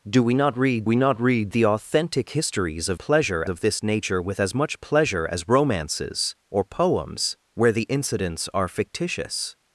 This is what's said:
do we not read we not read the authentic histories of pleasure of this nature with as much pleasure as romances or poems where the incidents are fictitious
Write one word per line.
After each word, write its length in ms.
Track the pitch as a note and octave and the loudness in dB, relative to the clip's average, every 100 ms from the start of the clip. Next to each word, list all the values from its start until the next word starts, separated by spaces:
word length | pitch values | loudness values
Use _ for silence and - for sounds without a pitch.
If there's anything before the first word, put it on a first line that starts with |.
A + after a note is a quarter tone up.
| G#2 | 4
do 140 | B2 | 4
we 100 | A#2 | 4
not 240 | C3 C#3+ A#2+ | 4 2 2
read 300 | C3 A#2 | 2 2
we 100 | G#2+ | 2
not 260 | A#2+ C3+ A2+ | 4 4 2
read 320 | B2 A#2+ G2+ | 2 2 0
the 140 | A#2 | 2
authentic 680 | A2 G#2+ - D#3 E3 C3+ - | 4 2 2 0 2 -2 -2
histories 580 | C#3+ - A2 F2 D#2+ E2+ | -4 -2 -2 -2 -2 -4
of 100 | F2 | -4
pleasure 480 | - D3+ A#2+ E2+ E2 | 2 2 2 -2 -2
of 140 | F2 | -2
this 200 | A2 - | -2 0
nature 400 | G#2+ G#2+ - F#2 | -2 -2 0 -2
with 180 | F2 G2 | -2 -2
as 140 | G2 | -2
much 260 | B2+ D3+ - | 0 -4 -6
pleasure 480 | - D3 D3 F#2 D#2+ | 0 2 2 0 -2
as 160 | E2+ E2 | -4 2
romances 880 | B2+ D3 F#2 D2 - D2+ - - - _ | 2 4 0 -4 -6 -6 -4 -6 -8 _
or 120 | G2+ | -2
poems 720 | G2 - F3 A2 C#2+ - - - _ | -2 0 0 0 -2 -6 -6 -8 _
where 160 | - A#2+ | 2 2
the 160 | A2 A2 | 4 -2
incidents 580 | C#3 C#3 A2 F#2 E2 - | -2 -2 -2 -4 -4 -4
are 140 | G2 F2+ | -2 -2
fictitious 880 | - - - F3 - - - - - _ | -2 -6 -4 -6 -6 -8 -8 -10 -12 _